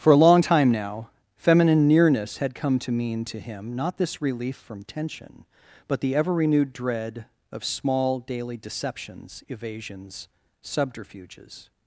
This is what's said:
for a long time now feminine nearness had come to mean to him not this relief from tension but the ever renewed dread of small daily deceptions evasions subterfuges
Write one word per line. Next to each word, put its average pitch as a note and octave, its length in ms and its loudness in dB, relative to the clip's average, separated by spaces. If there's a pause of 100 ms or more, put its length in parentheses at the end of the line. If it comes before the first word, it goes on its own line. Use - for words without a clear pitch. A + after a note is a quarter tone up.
for - 80 6
a D3 60 10
long E3+ 260 8
time D3 320 4
now G#2+ 380 -6 (260)
feminine E3 500 4
nearness D3+ 520 4
had C3+ 160 -4
come C3+ 240 -2
to B2+ 120 -6
mean A#2 360 -4
to A2 120 -12
him G#2+ 380 -10
not D3 220 -4
this - 240 -4
relief B2+ 340 -4
from G#2 260 -14
tension - 640 -10 (440)
but C#3 120 -2
the C3 160 -2
ever D#3+ 160 0
renewed D3+ 400 2
dread A2+ 540 -6 (260)
of B2+ 140 -10
small C3 540 -2
daily A#2+ 360 -8
deceptions G#2+ 920 -12
evasions G#2+ 800 -12 (340)
subterfuges - 1080 -8 (160)